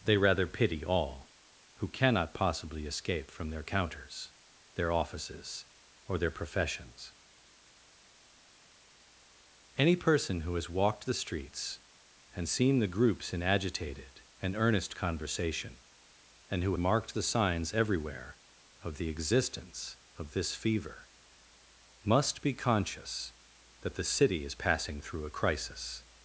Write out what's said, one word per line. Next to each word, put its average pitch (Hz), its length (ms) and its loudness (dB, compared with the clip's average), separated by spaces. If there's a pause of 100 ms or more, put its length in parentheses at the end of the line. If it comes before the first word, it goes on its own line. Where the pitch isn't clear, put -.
They 107 120 6
rather 95 300 6
pity 85 360 0
all 73 460 0 (460)
who 101 120 -4
cannot 107 480 2
possibly 80 500 -2
escape 76 460 -4
from 78 180 -8
their 80 140 -6
counters, - 720 -4 (420)
their 85 160 0
offices, - 760 -4 (420)
or 95 100 -2
their 82 140 0
professions. - 840 -4 (2750)
Any 165 180 6
person 143 460 2
who 87 140 -2
has 85 140 -4
walked 95 360 2
the 127 80 0
streets - 680 -8 (540)
and 87 140 -4
seen 131 320 4
the 107 80 4
groups 92 460 2
in 87 80 -2
agitated 87 800 0 (200)
and 95 140 0
earnest 110 400 4
conversation, 82 800 -2 (720)
and 90 140 0
who 92 140 2
marked 95 380 2
the 104 80 0
signs 87 500 0
everywhere 78 640 -2 (460)
of 80 140 -6
the 82 120 -2
existence 80 880 -2 (220)
of 76 140 -8
this 90 220 -2
fever, - 540 -2 (920)
must 117 400 2
be 139 100 0
conscious - 800 -2 (480)
that 90 140 -6
the - 80 -4
city 92 420 2
is 69 100 -8
passing 78 460 -2
through 76 240 -8
a 73 60 -6
crisis." - 720 -2 (220)